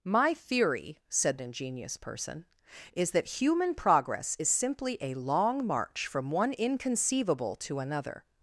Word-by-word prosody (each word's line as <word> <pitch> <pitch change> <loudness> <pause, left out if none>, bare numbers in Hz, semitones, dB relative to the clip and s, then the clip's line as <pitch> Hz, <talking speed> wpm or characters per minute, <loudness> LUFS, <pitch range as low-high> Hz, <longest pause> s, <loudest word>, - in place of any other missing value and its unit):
"My 235 - +4
theory," 245 - 0
said 135 - +3
ingenious 125 0 -7
person, 160 - -8 0.5
"is 180 -1 0
that 180 - 0
human 335 +5 +2
progress - - +3
is - - 0
simply 255 -1 +2
a 135 -1 -4
long 190 - +1
march - - -2
from 135 -1 -4
one 215 - +1
inconceivable 250 - +1
to 140 -2 -6
another. 145 +1 -6
205 Hz, 135 wpm, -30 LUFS, -, 0.5 s, My